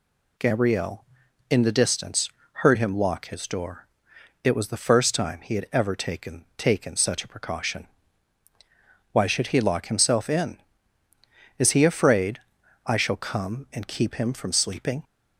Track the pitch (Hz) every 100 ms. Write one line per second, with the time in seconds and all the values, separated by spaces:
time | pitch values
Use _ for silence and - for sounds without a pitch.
0 | _ _ _ _ 123 110 120 104 92 101
1 | _ _ _ _ _ 127 113 107 117 -
2 | 95 - - _ _ - 151 117 110 98
3 | 98 82 - 98 - 95 87 90 _ _
4 | _ - - _ 131 120 104 113 - 120
5 | 120 - 90 87 - 107 - 135 101 95
6 | - 85 - 82 _ - 139 101 - 80
7 | - - - - - 82 - - 90 _
8 | _ _ _ _ _ _ _ _ _ _
9 | _ 117 98 - 120 139 104 85 - 107
10 | - 117 - 156 143 87 _ _ _ _
11 | _ _ _ _ - _ 131 143 156 -
12 | 151 107 92 120 _ _ _ _ - 110
13 | - 98 - 104 95 120 139 120 - -
14 | 113 - 117 131 95 - - 95 - 131
15 | - _ _